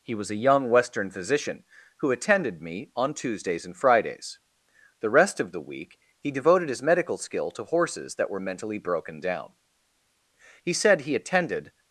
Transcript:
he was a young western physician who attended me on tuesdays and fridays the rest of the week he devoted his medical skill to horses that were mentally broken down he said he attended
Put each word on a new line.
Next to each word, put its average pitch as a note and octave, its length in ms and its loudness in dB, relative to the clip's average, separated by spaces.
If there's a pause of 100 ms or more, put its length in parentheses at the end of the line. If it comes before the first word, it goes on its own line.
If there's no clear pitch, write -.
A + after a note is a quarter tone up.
he A#2+ 120 -6
was G#2 160 -8
a G#2+ 100 -6
young C3+ 280 4
western A2+ 420 4
physician G2 520 -4 (340)
who C#3+ 140 0
attended B2 500 0
me E2+ 340 -10
on C3+ 180 0
tuesdays G2 520 -4
and F2 120 -14
fridays A2+ 600 2 (600)
the G#2+ 120 -2
rest E3+ 280 4
of G#2 120 -4
the E2+ 100 -8
week C#2 380 -14 (200)
he C#3+ 120 -4
devoted D#3 380 2
his A#2+ 120 -6
medical D#3+ 360 0
skill E2+ 340 -4
to A2 140 -10
horses D#3 500 -2
that - 140 0
were G2 100 -6
mentally G2 420 -6
broken E2 400 -4
down E2+ 340 -6 (1080)
he F3 120 -2
said F#3+ 280 4
he C#3 120 -2
attended A2 580 -2 (180)